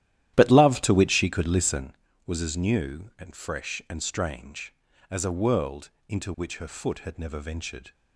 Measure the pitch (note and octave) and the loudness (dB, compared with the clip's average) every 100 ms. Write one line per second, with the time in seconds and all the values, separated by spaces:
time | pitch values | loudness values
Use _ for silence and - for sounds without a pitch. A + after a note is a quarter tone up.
0 | _ _ _ - - B2+ D3 B2 - F#2+ | _ _ _ 4 8 8 8 4 4 6
1 | F#2+ - F#2 - D#2+ F#2 - C#2+ C2 _ | 6 4 0 -2 0 0 0 -4 -8 _
2 | _ _ - E2 E2 E2 F#2 A2+ C#2 D2 | _ _ -6 -4 -4 -2 0 0 -2 -8
3 | G2+ _ - - - D2+ - - - D#2+ | -16 _ -18 -12 -8 -8 -8 -12 -10 -8
4 | - - E2+ B1 B1+ C#2+ - _ _ _ | -6 -4 -4 -6 -14 -14 -16 _ _ _
5 | _ F#2+ F#2+ F2 A2+ A2+ C#2 C#2+ - _ | _ -4 -4 0 0 0 -2 -8 -18 _
6 | _ G2+ F#2+ E2 E2+ - D#2+ - C3+ - | _ -6 -6 -8 -8 -8 -12 -6 -6 -6
7 | - - D#2+ D2+ D2 E2 - C2 - _ | -10 -10 -8 -8 -8 -8 -10 -14 -18 _
8 | _ | _